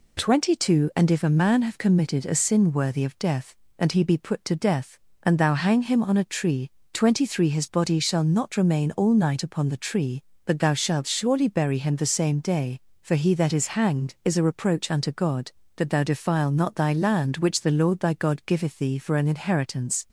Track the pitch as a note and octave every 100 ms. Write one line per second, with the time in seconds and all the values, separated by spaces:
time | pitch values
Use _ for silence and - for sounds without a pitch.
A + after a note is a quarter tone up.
0 | _ - - C#4 - E4+ - D#3+ D3 -
1 | E3+ E3 D#3+ D#3 F#3+ B3 A#3 - G#3 F3
2 | D#3+ C#3+ - E3 - G#3+ F#3+ C#3+ C3+ C3+
3 | C3+ _ - C3+ - - - - E3 F3+
4 | F3 E3 - G#3 - E3 G#3+ C#3+ - -
5 | _ - F3 E3 D#3 D3 F3 A#3 A#3+ B3
6 | G3 G3 F#3+ - F3+ C3+ C3 - _ -
7 | A3+ A3+ C#4 - E3 D3+ D3+ F3 E3+ D#3+
8 | - E3+ D#3 F#3 - - F3+ D#3 D3+ -
9 | G3+ A3+ D#3+ C#3 D#3+ - C#3+ C#3 - G#3
10 | C3+ C3 - - - D3+ D#3 C#3+ - D#3
11 | C#3 - A3+ C4+ C4+ E3+ D3 C3+ D3 D3
12 | D3 - D#3 D3 E3 E3+ C3 C3 - -
13 | - D3+ E3+ E3+ D#3 D#3 - A3 A3 C3+
14 | C3 - - E3+ D#3+ - G3+ E3 - D3+
15 | D3 - F3 C3 C3 - - - D#3 D3+
16 | D3 C#3+ - E3 C#3+ C#3+ F3+ - D3+ D3+
17 | G3+ G3+ C3+ C3+ F3 - D#3+ D3 E3 F#3
18 | E3+ D#3 D#3 D3 - F3 D#3+ - C3+ C3+
19 | - D3+ D3 D3+ G3+ E3+ C3+ C3+ B2 -
20 | -